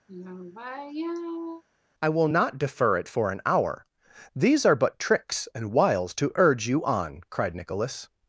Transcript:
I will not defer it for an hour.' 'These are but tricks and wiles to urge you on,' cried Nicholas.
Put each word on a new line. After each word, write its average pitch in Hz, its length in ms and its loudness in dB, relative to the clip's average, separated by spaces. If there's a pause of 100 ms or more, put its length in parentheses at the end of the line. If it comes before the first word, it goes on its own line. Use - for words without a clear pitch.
(2000)
I 156 60 2
will 156 200 2
not 165 320 2
defer 127 380 2
it 87 100 -2
for 104 240 0
an 98 160 -6
hour.' 131 400 -2 (480)
'These 247 320 4
are 175 80 8
but 127 240 0
tricks - 560 -2
and 110 160 -6
wiles 107 440 2
to - 200 -2
urge 135 320 4
you 139 180 0
on,' 87 360 -2 (100)
cried 98 240 -2
Nicholas. 95 540 -6 (200)